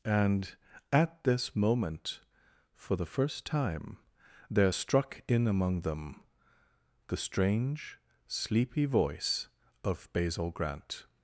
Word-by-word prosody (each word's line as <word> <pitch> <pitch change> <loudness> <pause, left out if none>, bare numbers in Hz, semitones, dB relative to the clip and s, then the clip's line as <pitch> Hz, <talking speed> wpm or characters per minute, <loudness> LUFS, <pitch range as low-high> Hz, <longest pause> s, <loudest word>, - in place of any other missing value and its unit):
And 100 -2 +2 0.4
at 165 +3 +4
this 125 -1 +2
moment, 105 -6 0 0.5
for - - -2
the 90 - -3
first 135 - -2
time, 120 - -2 0.5
there 95 -2 +5
struck 135 +8 +1
in 120 -1 +4
among 90 -3 +2
them 75 -2 -6 0.8
the - - -3
strange, 115 +10 0 0.3
sleepy 125 - +1
voice 135 -5 +1 0.3
of - - -3
Basil 85 0 -1
Grant. 75 -4 -6
105 Hz, 105 wpm, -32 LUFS, 85-130 Hz, 0.8 s, there